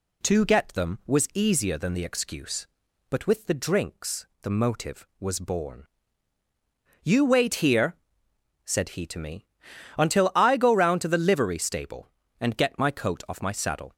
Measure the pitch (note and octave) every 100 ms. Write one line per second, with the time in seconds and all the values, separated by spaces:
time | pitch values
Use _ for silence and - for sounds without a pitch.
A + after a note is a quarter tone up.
0 | _ _ - G#3 G3+ G#3+ - - E2+ G2+
1 | - C#3+ - G3 G#3+ D#3+ G#2 D2+ F2+ F2+
2 | E2+ - - D2 - - - _ _ _
3 | _ B2+ - A3 - D3+ - G3 F2 _
4 | - - - _ - G2+ A#2+ A2 - C#2
5 | - _ F#2+ F#2 F2 F2+ D2 B1 C#2 _
6 | _ _ _ _ _ _ _ _ _ _
7 | D3 A#3+ C#4+ B3+ A#3+ - D#3 A2+ C3+ -
8 | _ _ _ _ _ _ - - F2+ -
9 | E2+ F2 D#2 F2+ _ _ - - - -
10 | D#3 G3+ F#3 E3+ A3 C4+ A#3+ G#3+ E3+ F3
11 | E3+ E3+ E3+ F3 G#2 E2 - D#2+ C#2 A#1+
12 | - _ _ _ A#2+ A2+ C#3+ - C#3+ -
13 | G#2 E2+ - - F#2+ G2+ - D#2 C#2